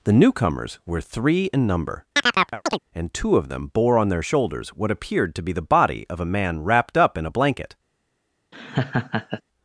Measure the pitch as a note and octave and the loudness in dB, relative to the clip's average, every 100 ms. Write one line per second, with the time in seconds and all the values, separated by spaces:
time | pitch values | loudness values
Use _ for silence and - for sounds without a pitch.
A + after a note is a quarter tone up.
0 | - G#2+ A#3 - G2 C2+ A1+ - - E2+ | 6 6 6 4 -2 -2 -10 -12 -6 -6
1 | - - C3+ F3 F#3+ C#3 A#2 F2 D#2+ - | -6 -2 0 0 0 0 0 0 -2 -8
2 | _ - B3 F#3+ F3 A2 - G#3+ _ - | _ 0 0 0 -4 -4 -6 -6 _ -8
3 | E2+ - A3 C#3 C2+ C2 C#2+ A2+ A#2+ A#2 | -8 -4 2 2 2 -8 -4 0 4 4
4 | G#2 E2+ - D3+ G#2+ C2+ - - G#2 G#2 | 2 0 0 -2 -2 -6 -10 -6 -4 -4
5 | - G3+ F#2 - E2+ E2+ D#2 E3 A2 A1+ | -4 -2 -2 -4 -6 -6 0 2 2 -2
6 | - F2 F2 G2+ F#2 D#2+ E2 A#2 - D#3+ | -10 -6 -2 -2 -2 -4 2 2 2 0
7 | E3+ E2+ D#2+ A2 C#3+ - - - _ _ | 0 0 -6 0 0 -2 -10 -18 _ _
8 | _ _ _ _ _ - - - C3 B2+ | _ _ _ _ _ -20 -6 -4 -2 -2
9 | - G#2+ - - _ _ | -2 -6 -6 -12 _ _